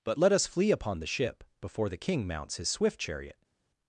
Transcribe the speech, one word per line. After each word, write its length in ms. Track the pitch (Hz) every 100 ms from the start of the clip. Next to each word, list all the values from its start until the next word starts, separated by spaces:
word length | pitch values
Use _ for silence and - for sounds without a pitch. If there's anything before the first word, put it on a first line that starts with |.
But 160 | - 139
let 140 | 190
us 160 | 196 -
flee 240 | 175 208
upon 280 | 175 107 87
the 60 | 80
ship, 380 | - 127 - - _
before 300 | 98 - 104
the 80 | 87
king 280 | - 170 92
mounts 300 | 80 71 -
his 140 | 85
swift 320 | - 208 -
chariot. 380 | - 76 71 - _ _ _ _